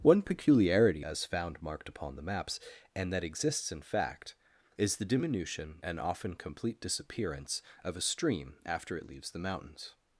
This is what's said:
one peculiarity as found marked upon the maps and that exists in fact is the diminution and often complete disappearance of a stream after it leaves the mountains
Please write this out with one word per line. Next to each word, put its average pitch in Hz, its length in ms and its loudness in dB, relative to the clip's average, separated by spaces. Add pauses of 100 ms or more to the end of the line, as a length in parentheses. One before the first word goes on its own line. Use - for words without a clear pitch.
one 185 220 10
peculiarity 101 800 6
as 78 240 -6
found 85 380 -4
marked 78 260 -6
upon 71 280 -8
the 73 60 -12
maps 90 360 -4 (380)
and 95 160 -2
that 90 100 0
exists 87 480 -2
in 78 100 -8
fact - 540 -4 (420)
is 101 200 2
the 107 80 -4
diminution 95 800 -2
and 85 160 -6
often 87 340 -4
complete - 460 -6
disappearance - 840 -6 (220)
of 87 120 -4
a 90 40 -8
stream 82 640 -2
after 85 320 -4
it - 100 -8
leaves 69 240 -12
the 82 80 -10
mountains 87 560 -8 (240)